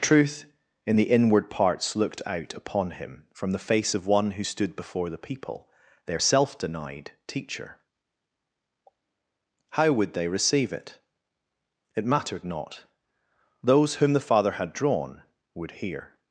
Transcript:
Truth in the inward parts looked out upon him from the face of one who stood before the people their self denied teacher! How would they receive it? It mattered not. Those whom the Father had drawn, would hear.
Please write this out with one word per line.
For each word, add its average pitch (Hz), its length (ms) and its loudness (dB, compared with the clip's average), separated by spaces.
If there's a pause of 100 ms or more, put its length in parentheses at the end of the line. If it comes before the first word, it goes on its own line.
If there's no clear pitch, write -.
Truth 147 440 4 (400)
in 110 120 4
the 107 160 4
inward 110 400 4
parts 90 440 0
looked 107 300 -2
out 85 300 -6
upon 92 360 -4
him - 420 -14
from 95 180 -4
the 95 80 -2
face 110 340 0
of 92 140 -4
one 101 240 2
who 98 120 -8
stood 95 320 -4
before 87 340 -6
the 80 80 -8
people - 520 -12 (380)
their 82 140 -4
self 135 380 2
denied 78 540 -8 (160)
teacher! - 520 -12 (1900)
How 156 200 2
would 104 220 0
they 85 160 -2
receive 101 440 0
it? - 260 -14 (960)
It 107 80 -4
mattered 120 400 -2
not. 82 400 -8 (760)
Those 143 340 4
whom 143 160 4
the 139 80 4
Father 104 320 4
had 87 200 -6
drawn, 82 500 -4 (320)
would 82 180 -10
hear. 80 440 -10 (140)